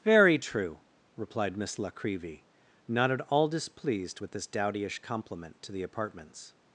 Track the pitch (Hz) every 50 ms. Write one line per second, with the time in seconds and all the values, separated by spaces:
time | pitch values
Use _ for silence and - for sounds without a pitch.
0 | _ 214 220 214 202 180 160 139 - - - 113 95 85 76 - _ _ _ _
1 | _ _ _ - 107 - - 113 104 98 90 104 104 92 - - 104 90 - -
2 | - 110 98 90 82 82 78 - _ _ _ _ _ _ _ _ _ - 117 120
3 | 123 131 131 127 - - 139 147 156 151 160 160 - - _ - - 156 113 98
4 | 92 85 - - 104 87 - 104 - - - 107 101 104 101 104 101 95 - -
5 | - - 120 110 107 - 101 85 85 78 - _ - - 101 95 92 90 - 113
6 | 107 104 95 90 78 78 - - - - _ _ _ _